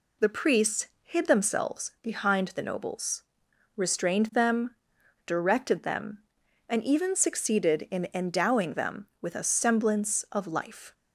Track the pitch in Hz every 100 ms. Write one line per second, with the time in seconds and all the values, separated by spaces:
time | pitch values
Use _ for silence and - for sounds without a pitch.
0 | _ _ 214 - 320 233 214 - - _
1 | _ 339 339 240 196 - - - - _
2 | 226 - 202 196 185 - - 95 - -
3 | - - _ _ _ _ _ - 180 -
4 | 175 196 220 247 233 233 240 _ _ _
5 | _ _ - 175 175 254 - 180 156 -
6 | - - _ _ _ _ - 226 - 302
7 | 370 381 330 - - 214 170 156 - 185
8 | 175 185 180 175 190 247 165 - - -
9 | 202 _ 170 - - - 240 226 220 214
10 | 208 - - 208 180 160 - - - _
11 | _